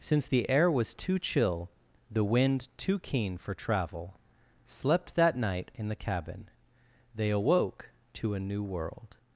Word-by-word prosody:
Since 150 -3 +2
the 125 -4 +1
air 155 +7 +6
was 120 -7 +1
too 185 0 0
chill, 90 - +1 0.4
the 110 -1 +1
wind 130 +4 +3
too 195 +1 0
keen 110 - -2
for 85 - -6
travel, 85 +2 -3 0.5
slept 170 +6 0
that 170 -4 +5
night 95 -6 -2
in 105 -1 -5
the 110 - -6
cabin. 90 -6 -5 0.6
They 110 -2 -1
awoke 105 - +2 0.2
to 110 -2 -2
a 100 - -3
new 100 +2 -3
world. 100 +3 -7
110 Hz, 155 wpm, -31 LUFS, 100-135 Hz, 0.6 s, air